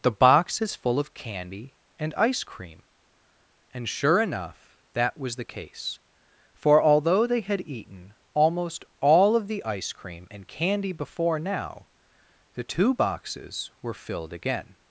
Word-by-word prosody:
The 125 - +4
box 130 - +6
is 220 -2 -1
full 125 +2 0
of 145 - -4
candy 100 +3 -10 0.2
and 155 0 -4
ice 240 +4 +2
cream!" 85 -3 -16 0.9
And 125 -2 -7
sure 150 - +3
enough 95 - -5 0.2
that 120 +1 0
was 130 -5 -5
the 120 -2 -8
case, - - -8 0.6
for 150 0 +6
although 165 +9 +5
they 245 -1 +1
had 200 -2 -2
eaten 105 - -13 0.2
almost 170 +2 +1 0.2
all 180 +10 +7
of 225 -3 +1
the 215 -1 -5
ice 105 -3 -4
cream 90 -1 -14
and 100 -2 -15
candy 195 +4 -1
before 170 -1 -2
now 185 +5 -5 0.7
the 120 - -5
two 190 - +2
boxes 260 - -4
were - - -6
filled - - -8
again. - - -5
150 Hz, 150 wpm, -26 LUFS, 115-185 Hz, 0.9 s, all